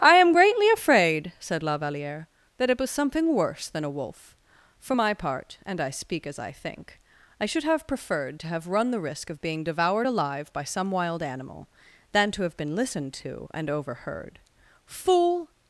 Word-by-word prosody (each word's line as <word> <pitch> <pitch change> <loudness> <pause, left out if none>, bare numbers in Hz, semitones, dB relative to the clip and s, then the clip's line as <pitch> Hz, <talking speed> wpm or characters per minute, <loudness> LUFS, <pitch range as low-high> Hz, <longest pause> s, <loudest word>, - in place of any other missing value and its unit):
"I 310 +4 +11
am 360 -2 +9
greatly 415 +5 +7
afraid," 180 - +5
said 165 -3 -4
La 150 -1 0
Valliere, 145 +1 -6 0.3
"that 255 0 +1
it 255 0 +2
was 260 -1 -1
something 310 +3 +1
worse - - -1
than 155 -2 -6
a 145 - -4
wolf. 140 -2 -10 0.4
For 265 - -2
my 220 -4 +3
part, 145 -10 -6
and 190 -4 -6
I 130 - -2
speak 160 +4 -6
as 145 0 -10
I - - -8
think, - - -13 0.4
I 210 - 0
should 320 +9 -2
have 320 0 0
preferred 150 - -4
to 160 - -10
have 165 +1 -6
run 220 +6 +1
the 230 - -2
risk 150 -3 -7
of 165 -5 -11
being 160 -1 -4
devoured 170 +8 +1
alive 145 - -2
by 145 - -6
some 185 +7 -3
wild 170 -3 -2
animal 130 - -10 0.4
than 205 0 +5
to 200 - -5
have 175 -2 -3
been 155 0 -5
listened 180 - -3
to 130 0 -11
and 155 -1 -5
overheard. 145 -1 -7 0.5
Fool 350 -2 +2
175 Hz, 190 wpm, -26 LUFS, -, 0.5 s, I